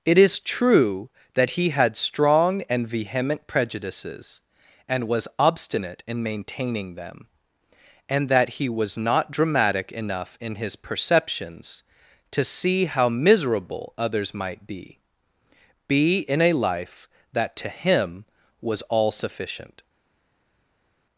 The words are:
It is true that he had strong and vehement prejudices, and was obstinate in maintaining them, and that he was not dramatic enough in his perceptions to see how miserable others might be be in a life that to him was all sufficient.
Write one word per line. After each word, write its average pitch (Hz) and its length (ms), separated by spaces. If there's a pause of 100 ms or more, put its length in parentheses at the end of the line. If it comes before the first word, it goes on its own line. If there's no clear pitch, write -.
It 170 120
is 190 220
true 123 680 (260)
that 127 160
he 175 180
had 131 260
strong 165 720
and 123 180
vehement 117 600
prejudices, - 920 (460)
and 127 200
was 113 200 (100)
obstinate 117 720
in 117 160
maintaining 107 720
them, 87 320 (800)
and 139 220
that 127 220
he 135 180
was 110 260
not 117 360
dramatic 123 600
enough 98 480
in 110 160
his 104 220
perceptions - 1040 (480)
to 139 120
see 185 420
how 131 240
miserable 120 880
others 107 360
might 95 340
be 92 320 (880)
be 156 320
in 147 220
a 170 100
life 92 560 (240)
that 113 240
to - 140
him 107 560 (340)
was 110 240
all 110 260
sufficient. - 760 (1300)